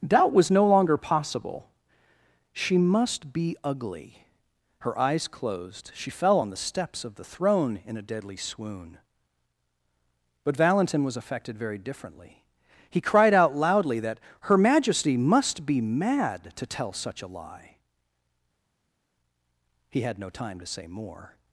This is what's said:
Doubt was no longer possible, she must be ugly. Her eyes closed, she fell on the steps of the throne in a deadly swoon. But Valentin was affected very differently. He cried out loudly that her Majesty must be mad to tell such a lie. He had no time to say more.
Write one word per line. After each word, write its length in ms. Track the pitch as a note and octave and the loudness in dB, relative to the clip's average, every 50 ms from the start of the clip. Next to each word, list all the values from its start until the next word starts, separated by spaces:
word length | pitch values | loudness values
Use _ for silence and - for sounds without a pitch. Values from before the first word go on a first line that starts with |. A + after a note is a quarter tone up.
| - | 0
Doubt 280 | C#3+ G3 C4 F#4 - C4 | 4 4 4 4 6 6
was 160 | F#3+ E3+ - | 4 4 6
no 160 | F#3+ F#3+ G#3 | 4 4 6
longer 320 | G#3 G3 G3 F#3 D#3+ D3+ | 6 6 4 6 4 0
possible, 680 | C#3 - - E3 D3+ D3 - - A2+ - F#2 - - - _ _ _ _ _ _ _ _ _ _ _ _ _ _ _ _ _ | 0 0 0 -2 0 0 -4 -8 -8 -8 -8 -12 -12 -16 _ _ _ _ _ _ _ _ _ _ _ _ _ _ _ _ _
she 260 | _ - - - F#3 | _ -8 -2 2 4
must 540 | F3+ F3+ F3 F#3+ A3 B3 A#3 - - - C#3 | 4 4 4 4 2 2 0 -4 -8 -10 -8
be 240 | - E3 E3 E3 - _ - | -6 -4 -4 -4 -6 _ -6
ugly. 640 | C#3+ C#3 C3+ A#2+ G#2 F2+ D#2 - - _ _ _ _ _ _ _ _ _ _ _ _ _ _ | -6 -6 -4 -6 -8 -10 -10 -14 -18 _ _ _ _ _ _ _ _ _ _ _ _ _ _
Her 180 | - - - | -6 -4 -2
eyes 300 | - B2+ C3+ D3+ D#3+ - | 0 0 0 0 -2 -4
closed, 640 | - - - - A2+ G2 F2 F2 F#2 F#2 - - - - | -6 -10 -8 -6 -6 -6 -6 -10 -12 -16 -18 -20 -18 -16
she 160 | - - C3+ | -12 -12 -12
fell 300 | - - F3 F#3+ G#3 | -6 0 2 4 4
on 140 | F3 A#2 G2+ | 4 2 -2
the 60 | F#2+ | -6
steps 480 | - - - - F#3+ F3 - - - - | -8 -10 -6 -6 -6 -6 -6 -10 -12 -12
of 120 | A#2 G2+ | -12 -14
the 80 | - | -16
throne 580 | - - - - F3 G3+ G#3 F#3 D3+ B2 G#2+ F#2 _ | -18 -20 -8 -2 0 2 2 2 0 -2 -4 -8 _
in 100 | A2 A2+ | -12 -12
a 60 | A2 | -12
deadly 340 | G2+ G#2 A2+ A2 G2 G2+ G2 | -10 -10 -10 -10 -10 -12 -12
swoon. 600 | F#2 - - - - A2+ G#2+ G#2 F#2 F2 E2 F2 - _ _ _ _ _ _ _ _ _ _ _ _ _ _ _ _ _ _ _ _ _ _ _ _ _ _ _ _ _ | -12 -12 -12 -10 -10 -12 -12 -12 -12 -14 -18 -20 -20 _ _ _ _ _ _ _ _ _ _ _ _ _ _ _ _ _ _ _ _ _ _ _ _ _ _ _ _ _
But 120 | D3 C#3+ | -6 0
Valentin 460 | C#3+ D#3+ E3+ F#3+ G3+ F#3 - - D3+ | 2 2 4 4 2 2 2 0 -2
was 140 | C#3 C3+ A#2 | -2 -2 -4
affected 420 | A#2+ - - C3+ A#2 _ - A2 G#2 | -8 -10 -10 -10 -10 _ -12 -10 -8
very 200 | A#2 A2 G#2 G2+ | -8 -8 -8 -8
differently. 680 | F#2 B2+ C#3 - - F#2 D2+ - F2 - _ _ _ _ _ _ _ _ _ _ _ _ | -10 -12 -12 -12 -14 -18 -18 -20 -20 -20 _ _ _ _ _ _ _ _ _ _ _ _
He 100 | - F3 | -6 -4
cried 320 | - - - G#3 G#3+ A3 | -2 4 6 6 8 8
out 240 | G3+ F#3 E3+ D3 C#3 | 8 6 6 4 4
loudly 440 | C#3+ D#3 E3+ F#3+ G#3 F#3 C#3+ A#2 A2+ | 0 0 2 2 2 2 0 -2 -2
that 200 | A2 A2 A2 - _ - - _ | -4 -6 -8 -10 _ -20 -20 _
her 160 | - - G3+ F#3 | 2 4 4 6
Majesty 580 | G3 A#3 C#4 D#4+ C4 A3+ F#3 - - D#3 C3 | 6 6 4 4 2 2 -2 0 0 0 0
must 480 | A#2+ B2 D3+ G#3+ C#4 C4 - - - D#3 | 2 2 4 4 4 2 0 -6 -6 -4
be 160 | C#3 D3 B2+ | -2 -2 0
mad 720 | A2+ A2 A2+ C#3 F3+ A#3 C#4 C#4+ G#3 B2+ G2 F2+ - - - | 0 0 -2 -2 0 0 0 -2 -2 -4 -6 -8 -14 -18 -12
to 100 | - B2+ | -12 -12
tell 260 | - - - C3 G2+ | -10 -6 -8 -8 -8
such 300 | - - - - F#2 - | -8 -10 -10 -10 -10 -10
a 40 | G2+ | -14
lie. 520 | F2+ F#2 F2 D#2+ D#2 F2+ F2 - - _ _ _ _ _ _ _ _ _ _ _ _ _ _ _ _ _ _ _ _ _ _ _ _ _ _ _ _ _ _ _ _ _ _ _ _ _ _ _ _ _ _ _ _ | -14 -14 -14 -16 -16 -18 -20 -20 -20 _ _ _ _ _ _ _ _ _ _ _ _ _ _ _ _ _ _ _ _ _ _ _ _ _ _ _ _ _ _ _ _ _ _ _ _ _ _ _ _ _ _ _ _
He 100 | - C#3 | -4 -4
had 160 | A2+ A#2+ G#2+ | -4 -4 -6
no 120 | F#2+ G2+ F#2 | -8 -12 -12
time 320 | - - B2 G#2+ F#2+ F2+ | -10 -10 -10 -10 -10 -12
to 40 | F2 | -14
say 220 | - - - E2+ | -14 -14 -14 -14
more. 480 | E2 F2 G#2+ A2 F#2+ D#2 E2+ F#2 F#2 _ _ _ _ | -14 -14 -14 -12 -14 -14 -18 -20 -20 _ _ _ _